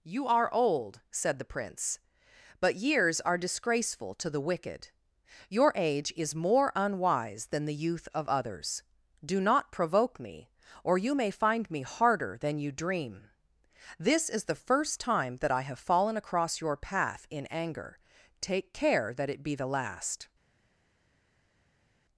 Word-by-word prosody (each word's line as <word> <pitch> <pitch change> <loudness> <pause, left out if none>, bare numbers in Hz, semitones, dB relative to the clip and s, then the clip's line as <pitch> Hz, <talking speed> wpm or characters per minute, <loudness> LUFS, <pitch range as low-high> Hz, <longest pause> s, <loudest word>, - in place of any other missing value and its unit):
"You 245 - -4
are 235 0 +4
old," 235 +2 +1
said - - 0
the - - -9
Prince; - - -4 0.6
"but 185 - +4
years 230 - +3
are 175 0 +2
disgraceful 225 +6 -1
to 165 - -4
the 150 -1 -2
wicked. 175 +3 -5 0.6
Your 265 +9 +6
age 150 -6 0
is 155 -3 -2
more 225 - +4
unwise 180 - 0
than 150 -1 -2
the 150 0 -5
youth 165 0 -2
of 155 0 -4
others. 120 -8 -2 0.4
Do 190 +6 0
not 220 +8 +4
provoke 200 +8 +2
me, - - -14 0.3
or 180 - +4
you 240 +10 0
may 250 -7 +2
find 220 +1 +1
me 150 -4 -5
harder 230 - +2
than 150 +3 -2
you 145 0 -4
dream. 135 - -5 0.7
This 315 - +4
is 220 -3 -3
the 165 - -1
first 275 - +1
time 200 - 0
that 150 0 0
I 130 0 +2
have 130 -2 -9
fallen 190 +5 +3
across 170 -6 -1
your 150 -3 -1
path 190 +5 -2
in 145 -3 -8
anger; 165 0 -7 0.4
take 185 0 -2
care 295 - +2
that 140 +2 -3
it 140 0 -7
be 150 - -2
the 135 -2 -4
last." 135 -1 -4
175 Hz, 155 wpm, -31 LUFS, 145-220 Hz, 0.7 s, Your